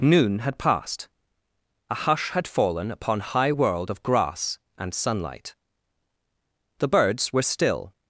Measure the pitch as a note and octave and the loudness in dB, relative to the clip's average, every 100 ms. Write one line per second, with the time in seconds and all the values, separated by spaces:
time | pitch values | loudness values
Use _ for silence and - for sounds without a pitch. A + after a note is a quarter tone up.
0 | C3+ E3+ A2 G2+ B2+ - D#3+ F#2+ - - | 6 6 4 0 -4 -2 0 0 -4 -14
1 | - _ _ _ _ _ _ _ _ A2+ | -14 _ _ _ _ _ _ _ _ -4
2 | - D#3 - F3+ - - G2+ E2 G2+ - | 0 0 -2 -4 -2 0 2 0 -6 -6
3 | - G#2+ G2 B2+ C3+ D3 B2 F2 F2+ G2+ | -2 -2 -2 0 0 2 2 0 -4 -6
4 | - B2 D#2 D2+ - - _ _ F#2 - | 0 2 0 -4 -8 -8 _ _ -8 -4
5 | B2+ G#2+ D#2+ B1 - _ _ _ _ _ | -2 -2 -4 -10 -18 _ _ _ _ _
6 | _ _ _ _ _ _ _ _ C#3+ F#3+ | _ _ _ _ _ _ _ _ 2 4
7 | G2+ B2 - C3 C3 - C#3+ D2 F#2 _ | 4 0 0 0 0 0 0 0 -6 _